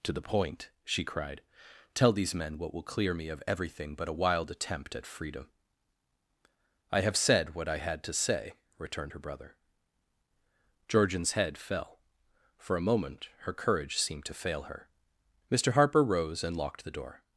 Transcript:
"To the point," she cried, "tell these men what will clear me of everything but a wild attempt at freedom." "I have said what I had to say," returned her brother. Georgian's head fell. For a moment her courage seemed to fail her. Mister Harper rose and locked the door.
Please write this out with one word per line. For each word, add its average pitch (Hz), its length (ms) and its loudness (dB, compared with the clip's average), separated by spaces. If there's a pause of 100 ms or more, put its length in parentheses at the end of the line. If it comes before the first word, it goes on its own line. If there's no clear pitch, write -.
"To 95 100 -2
the 80 80 -4
point," - 500 -2 (120)
she - 200 -2
cried, 73 380 -6 (520)
"tell 120 180 6
these 98 220 0
men 78 240 -4
what 80 160 -4
will 82 100 -6
clear 98 300 0
me 82 160 -4
of 78 160 -8
everything 82 500 -4
but 80 140 -4
a 80 140 0
wild 85 260 4
attempt - 460 -6
at - 100 -8
freedom." - 440 -8 (1400)
"I 98 100 6
have 98 160 2
said 82 380 4
what 82 140 -2
I 78 80 0
had 76 280 -4
to - 80 -6
say," - 420 0 (220)
returned 71 360 -6
her - 80 -12
brother. 69 380 -12 (1300)
Georgian's 92 460 4
head 87 260 0
fell. - 420 -6 (560)
For - 200 -2
a 87 140 2
moment 85 380 0 (120)
her 90 140 -6
courage 80 440 0
seemed 76 280 -4
to - 80 -10
fail 78 300 -4
her. - 240 -12 (640)
Mister 131 220 2
Harper 143 320 8
rose 85 400 2
and 85 120 -2
locked 73 280 -4
the - 80 -10
door. 69 320 -10 (120)